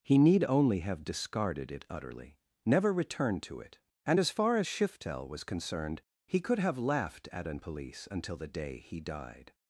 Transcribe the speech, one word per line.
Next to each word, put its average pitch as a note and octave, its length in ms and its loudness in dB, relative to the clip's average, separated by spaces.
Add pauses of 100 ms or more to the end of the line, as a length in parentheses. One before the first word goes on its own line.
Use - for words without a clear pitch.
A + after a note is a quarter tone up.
He C#3 140 6
need E3 280 10
only C3 340 4
have E2 240 -4
discarded D#2 680 -4
it C#2+ 180 -10
utterly, C2 480 -12 (280)
never F#3 260 4
returned C#3 520 0
to C2 160 -10
it, - 200 -18 (260)
and E3 140 4
as F#3+ 120 2
far A3+ 280 0
as G3+ 100 0
"Shiftel" C#2 640 -4
was D2+ 160 -10
concerned D#2+ 580 -4 (240)
he F#3 140 0
could A#3 200 0
have E3+ 180 0
laughed B2 540 -2
at E2+ 160 -6
an D2 120 -4
police C#2+ 520 -10
until F2+ 260 -6
the D#2 120 -10
day C#2+ 300 -6
he - 220 -12
died. C#2+ 520 -10 (180)